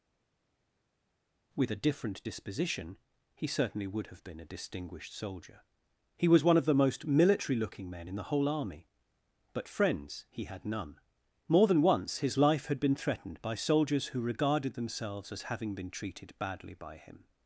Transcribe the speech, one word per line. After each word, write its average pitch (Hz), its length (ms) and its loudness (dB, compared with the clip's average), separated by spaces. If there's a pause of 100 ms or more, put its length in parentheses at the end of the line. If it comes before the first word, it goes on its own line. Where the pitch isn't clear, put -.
(1500)
With 135 160 0
a 107 60 -2
different 117 480 -4
disposition 104 760 -6 (380)
he - 140 -6
certainly 107 400 -2
would 101 200 -6
have - 140 -18
been 82 180 -12
a 82 60 -14
distinguished 87 720 -10
soldier. - 480 -10 (520)
He 175 120 2
was 160 160 8
one 165 140 6
of 135 80 2
the 143 100 4
most 135 300 4
military 160 520 4
looking 104 320 -4
men 87 180 -10
in 95 100 -6
the 101 80 -6
whole 143 240 0
army, 131 380 -6 (680)
but - 120 -6
friends 110 600 -2
he - 160 -8
had 92 200 -12
none. 101 320 -6 (500)
More 185 200 6
than 175 140 6
once 139 380 2
his 135 180 -2
life 147 300 4
had 139 120 -2
been 139 180 2
threatened 101 440 -4
by 113 140 -4
soldiers 147 540 2
who 123 120 -4
regarded 131 540 0
themselves 107 580 -6
as 98 120 -10
having 107 340 -4
been 92 140 -6
treated - 500 -10
badly 92 340 -8
by 78 220 -12
him. 87 300 -20 (180)